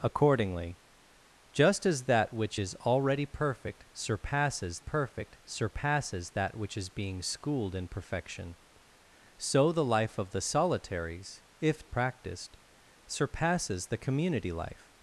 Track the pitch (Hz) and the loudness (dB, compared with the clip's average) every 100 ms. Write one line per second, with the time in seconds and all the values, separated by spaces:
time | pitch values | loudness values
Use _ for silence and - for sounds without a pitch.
0 | 117 - 147 131 98 87 85 87 - - | -2 4 6 6 2 -2 -6 -10 -20 -20
1 | - - - - - - 160 196 196 143 | -20 -20 -20 -20 -6 6 6 6 0 0
2 | 127 117 107 113 107 - 95 - 120 127 | 4 4 4 0 -2 -2 -4 -2 2 4
3 | 139 139 143 - 147 123 - - - - | 4 0 -2 -2 -2 -2 -8 -10 -16 -10
4 | - 110 - 143 147 - 90 85 - 156 | -4 -4 0 0 0 0 -6 -6 -4 -2
5 | 131 - - - - - 110 - 143 147 | -2 -4 -10 -14 -14 -2 -2 0 0 0
6 | - 92 87 104 98 110 104 110 90 - | 0 -6 -4 0 -2 -2 -6 -4 -6 -6
7 | 98 95 - - 147 143 98 92 90 101 | -4 -4 -6 -4 -2 -2 -2 -4 -6 -8
8 | - 92 - - 90 90 - - - - | -6 -6 -6 -12 -12 -12 -20 -20 -20 -20
9 | - - - - - 139 151 165 135 110 | -20 -20 -20 -8 2 4 4 4 4 4
10 | 110 - 95 98 - 147 175 110 - 90 | 2 -2 -4 -4 0 2 2 0 -2 -4
11 | 82 87 98 - - - 156 151 - 123 | -4 -8 -14 -18 -20 -2 0 0 -4 -2
12 | 127 - 92 90 - - - - - - | -2 -2 -10 -8 -12 -18 -20 -20 -20 -20
13 | - - 143 - 165 175 - 90 - 113 | -12 -4 -2 0 2 2 0 -4 -2 -4
14 | - 135 180 127 90 82 82 - - - | 0 0 2 0 -2 -4 -6 -10 -20 -20